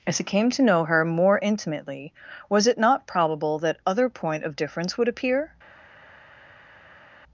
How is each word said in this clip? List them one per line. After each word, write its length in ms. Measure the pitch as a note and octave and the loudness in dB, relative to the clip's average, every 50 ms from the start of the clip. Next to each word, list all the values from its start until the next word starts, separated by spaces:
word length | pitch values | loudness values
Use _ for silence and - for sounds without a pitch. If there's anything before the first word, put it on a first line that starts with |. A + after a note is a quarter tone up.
| _ | _
As 100 | - E3 | -4 -4
he 60 | - F#3+ | -4 -4
came 260 | - - G3+ A3 B3 | -2 0 2 2 2
to 120 | B3 - C4+ | 2 4 4
know 220 | A3+ F3+ E3 E3 | 4 4 4 2
her 200 | D3+ E3 D#3+ D#3+ | 2 2 2 2
more 320 | E3 E3 E3 F3+ G3 G3+ - | 2 2 2 4 4 4 2
intimately 720 | - G#3 G#3+ G#3 - E3 D3+ - - - C#3 C3+ C#3 D#3 _ - - - - - - _ | 2 -2 -2 -2 -4 -6 -8 -8 -8 -12 -12 -12 -14 -18 _ -20 -20 -20 -20 -20 -6 _
was 160 | G3+ G#3 G3+ | 0 2 4
it 120 | A#3+ A#3+ - | 2 2 4
not 260 | A3 A#3 C4+ C#4 _ | 2 2 2 2 _
probable 540 | - - F#3 E3 D#3 D#3 D3+ D#3 D3+ D3+ D3+ | -4 0 0 0 0 0 -2 -2 -2 -2 0
that 180 | E3 D#3+ D3+ - _ | -2 -2 -4 -2 _
other 240 | F#3 F#3+ A3+ B3+ B3 | -2 0 0 0 -2
point 340 | _ - - D#3+ D#3 D#3 - | _ -6 -6 -6 -4 -4 -6
of 120 | D#3+ C#3+ | -8 -6
difference 420 | - D#3 C#3+ - E3+ E3+ F3+ - | -6 -6 -6 -4 -6 -6 -6 -2
would 100 | - A#3+ | -2 -2
appear? 460 | A#3+ A#3+ - - B3+ B3+ C4+ D#4 E4+ _ _ - - - - - - - - - - - - - - - - - - - - - - - - - - - - - - - - - _ | -2 -2 -2 -2 -2 0 -2 -2 -6 _ _ -20 -20 -20 -20 -20 -20 -20 -20 -20 -20 -20 -20 -20 -20 -20 -20 -20 -20 -20 -20 -20 -20 -20 -20 -20 -20 -20 -20 -20 -20 -20 -20 -20 _